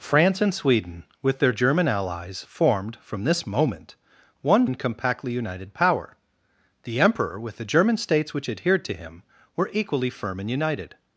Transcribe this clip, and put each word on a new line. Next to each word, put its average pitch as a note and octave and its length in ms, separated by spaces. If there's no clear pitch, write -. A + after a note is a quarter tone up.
France F3+ 400
and G#3 120
Sweden, F2 520
with C3+ 180
their B2+ 140
German C#3 340
allies, F#2+ 560
formed, A2 580
from G2+ 220
this D3+ 220
moment, G#2+ 500
one A3 260
and C3 120
compactly B2 540
united G2 420
power; E3 440
the A#2 160
Emperor, A2+ 400
with A2+ 180
the A#2 80
German G3+ 320
states D#3 360
which C#3+ 160
adhered F3 360
to - 80
him, E2 300
were F3 180
equally D3+ 360
firm F#2+ 300
and G#2 120
united. C3+ 440